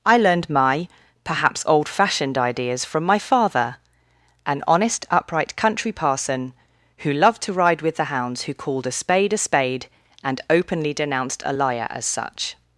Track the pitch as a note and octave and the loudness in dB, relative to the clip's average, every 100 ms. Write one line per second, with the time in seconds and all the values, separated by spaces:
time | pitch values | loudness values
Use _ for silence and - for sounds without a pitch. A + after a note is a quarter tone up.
0 | G#3+ A#3 G3+ F3 E3 C#3+ C3 C#3+ F3 _ | 6 6 6 2 2 2 2 2 -6 _
1 | _ _ - D3+ D3+ - - D3+ D3 - | _ _ -6 0 0 0 2 2 2 0
2 | G3 - C#3 C3+ B2 B2 B2 B2+ - D#3 | 0 2 -2 0 -2 -2 -4 -4 -4 -2
3 | F3 G3+ - B3+ G#3 B2+ A#2+ - _ _ | 2 0 4 2 4 0 -2 -6 _ _
4 | _ _ _ _ - C#3+ - E3+ A3+ - | _ _ _ _ -6 -4 2 4 2 -2
5 | - F3 - D#3+ - - A3 - A3+ - | 0 -2 0 -4 -4 0 0 0 -6 -2
6 | D3+ C3+ - C3 B2+ _ _ _ _ _ | -2 -2 -2 -4 -6 _ _ _ _ _
7 | D#3 C#3+ G#3 A3+ - F#3 F3 D#3+ D#3+ D#3+ | -4 4 4 4 -6 2 2 2 -2 -2
8 | D3 C3+ B2 B2 - C#3 - C3+ B2+ - | -2 -2 -4 -6 -8 -8 -4 -4 -4 -6
9 | - F#3 G3 G#3 - D3 C3 B2+ - _ | 0 2 2 -2 0 0 0 -4 -10 _
10 | _ _ C#3 C3+ - E3 F3+ E3+ D3+ D3 | _ _ -6 -6 2 2 2 -4 -4 -4
11 | D3 C3 C3 - - C#3 C3+ A#2+ A2+ - | -2 -2 -4 -6 -6 -2 0 -2 -6 -6
12 | - - A#2 - - - _ | -6 -6 -8 -8 -10 -10 _